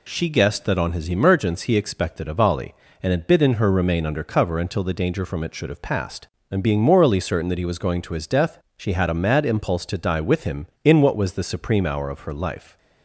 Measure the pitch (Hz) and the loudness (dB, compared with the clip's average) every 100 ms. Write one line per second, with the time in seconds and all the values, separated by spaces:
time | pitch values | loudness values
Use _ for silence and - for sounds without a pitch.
0 | - - 170 143 101 - - 90 85 85 | -10 -4 0 4 2 2 -2 0 0 -2
1 | 80 87 156 175 92 87 - 107 - - | -4 2 4 4 2 -4 0 0 -2 -4
2 | 80 - 78 82 107 69 50 _ _ _ | -4 -4 -6 2 2 2 -6 _ _ _
3 | 92 90 - 170 143 110 107 95 90 85 | -2 -2 2 4 4 2 2 2 2 0
4 | 80 78 78 156 95 82 87 107 92 90 | -2 -4 -2 0 0 0 -2 -2 -4 -2
5 | 90 92 90 85 80 - 67 - - 127 | -2 -2 -4 -4 -6 -8 -12 -10 -6 -6
6 | 62 - - _ _ 98 107 104 120 185 | -6 -14 -20 _ _ -2 0 2 4 6
7 | 151 95 - 90 87 87 87 85 92 87 | 4 2 0 -2 -2 -2 -4 -4 -2 -2
8 | - 82 - 131 160 - _ _ - 90 | -4 -8 -2 0 0 -4 _ _ -4 0
9 | 85 82 98 139 143 107 - 87 - 92 | 0 0 2 2 2 -2 -2 -4 -2 -4
10 | 92 80 80 160 - 71 82 _ 147 160 | -2 -2 0 0 -2 -6 -10 _ 4 6
11 | 139 104 95 - 90 87 - 107 85 71 | 6 2 -2 -2 -6 -6 0 0 0 -2
12 | 69 71 - 73 87 - - _ _ _ | -6 -8 -10 -6 -6 -8 -16 _ _ _